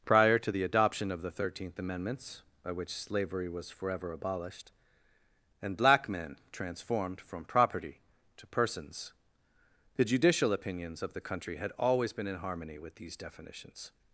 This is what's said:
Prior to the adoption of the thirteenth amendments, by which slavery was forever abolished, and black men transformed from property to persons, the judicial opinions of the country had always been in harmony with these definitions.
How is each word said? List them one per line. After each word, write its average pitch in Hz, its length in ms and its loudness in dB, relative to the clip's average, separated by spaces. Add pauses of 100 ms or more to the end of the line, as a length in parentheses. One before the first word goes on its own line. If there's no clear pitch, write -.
Prior 110 340 8
to 110 120 0
the 95 140 0
adoption 104 480 4
of 87 100 -4
the 87 100 -4
thirteenth 92 460 -6
amendments, 92 640 -6 (220)
by 90 80 -6
which 87 180 -6
slavery 95 600 -4
was 85 200 -8
forever 92 420 -4
abolished, 90 600 -6 (920)
and 95 160 -4
black 135 300 6
men 82 300 -6 (140)
transformed 92 680 -4
from 85 240 -12
property 98 560 2 (380)
to - 100 -18
persons, 87 680 -4 (800)
the 127 100 4
judicial 127 480 6
opinions 87 500 -4
of 90 100 -6
the 92 80 -8
country 87 360 -6
had 101 200 -6
always 123 360 2
been 104 140 -4
in 95 100 -6
harmony 85 420 -6
with 82 160 -12
these - 220 -12
definitions. - 760 -14 (220)